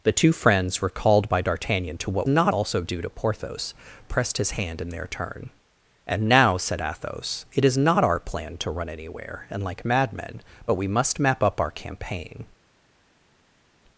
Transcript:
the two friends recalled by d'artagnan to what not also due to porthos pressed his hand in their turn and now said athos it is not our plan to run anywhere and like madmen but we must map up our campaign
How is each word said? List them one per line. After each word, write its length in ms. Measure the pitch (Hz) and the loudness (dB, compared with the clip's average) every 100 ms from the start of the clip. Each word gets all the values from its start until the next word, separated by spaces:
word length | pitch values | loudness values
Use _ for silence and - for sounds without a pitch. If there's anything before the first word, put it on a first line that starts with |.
the 80 | 110 | 2
two 200 | - 160 | 4 4
friends 500 | 160 117 98 92 - | 6 4 4 2 -2
recalled 480 | 92 - 110 104 101 | -4 0 4 4 4
by 120 | 90 | 0
d'artagnan 560 | 92 85 - 98 87 82 | 0 -2 -2 -2 -2 -6
to 100 | - | -4
what 200 | 95 131 | -2 2
not 260 | 147 180 | 2 2
also 320 | 98 104 101 | 0 0 -2
due 180 | 82 90 | -2 -6
to 80 | 85 | -6
porthos 680 | - 113 104 - - - - - - - | -4 -4 -2 -6 -8 -10 -10 -20 -20 -4
pressed 300 | - 123 - | -2 -2 -2
his 140 | 104 | -2
hand 280 | - 87 82 | -2 -4 -6
in 80 | 87 | -8
their 180 | 85 80 | -8 -8
turn 440 | - 87 - 123 _ _ _ _ _ - | -8 -8 -8 -14 _ _ _ _ _ -6
and 220 | 95 110 | -2 6
now 280 | 127 117 92 | 6 6 4
said 240 | - 82 | -2 -2
athos 640 | 78 78 - - - - - | -4 -6 -8 -8 -8 -10 -4
it 120 | - | 2
is 120 | 131 127 | 4 4
not 260 | 151 196 | 2 4
our 160 | 117 85 | 2 2
plan 380 | - 82 80 80 | -2 -6 -6 -6
to 120 | - | -6
run 180 | 80 82 | -4 -6
anywhere 580 | 82 80 80 - - - | -8 -12 -12 -12 -14 -8
and 120 | 107 | -6
like 220 | 95 87 | -4 -4
madmen 560 | 117 127 131 98 - 110 - - | 0 2 2 -4 -10 -14 -18 -10
but 100 | - | -2
we 120 | 95 98 | 0 2
must 320 | 107 135 - | 2 2 2
map 240 | 139 131 | 0 4
up 180 | 104 - | 2 2
our 100 | 80 | -4
campaign 760 | - 85 78 - 92 78 - 113 _ _ _ _ _ _ _ _ _ _ _ _ _ _ | -4 -12 -10 -8 -8 -8 -14 -16 _ _ _ _ _ _ _ _ _ _ _ _ _ _